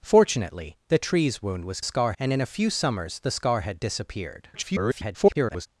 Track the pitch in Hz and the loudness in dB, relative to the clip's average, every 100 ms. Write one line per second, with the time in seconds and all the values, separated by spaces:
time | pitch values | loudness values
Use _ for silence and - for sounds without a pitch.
0 | - 214 202 127 90 87 80 - _ 160 | 8 6 8 2 -4 -8 -12 -16 _ 0
1 | - 180 147 - 101 90 87 92 - 135 | 4 2 2 0 -4 -4 -6 -6 -4 0
2 | 120 101 131 135 127 - 214 - 147 104 | 0 0 -2 0 -2 -2 -2 0 -2 -2
3 | 82 - 135 - 127 117 87 90 110 - | -6 -6 -4 -2 0 0 -2 -6 -6 -4
4 | 107 107 82 - - - - 190 202 - | -8 -8 -8 -12 -18 -12 -4 -2 -2 -2
5 | 107 95 202 - 117 113 - _ | -6 4 4 4 -2 -2 -12 _